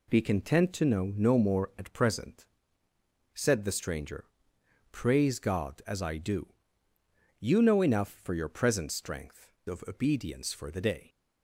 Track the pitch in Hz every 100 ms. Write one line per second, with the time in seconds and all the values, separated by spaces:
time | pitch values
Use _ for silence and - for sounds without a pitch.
0 | _ 113 113 101 - 160 180 - 151 101
1 | 95 104 110 127 101 95 98 - 95 -
2 | 117 - - - _ _ _ _ _ _
3 | _ _ _ - - 127 101 - - 80
4 | 71 69 - _ _ _ _ _ _ -
5 | 120 139 143 123 - 92 69 73 - 101
6 | 87 80 98 98 - _ _ _ _ _
7 | _ _ _ _ 107 202 226 208 180 104
8 | 101 - - 85 78 - 123 104 76 -
9 | - 71 71 - - _ - 87 - 95
10 | 135 143 82 65 - - 71 92 104 85
11 | - _ _ _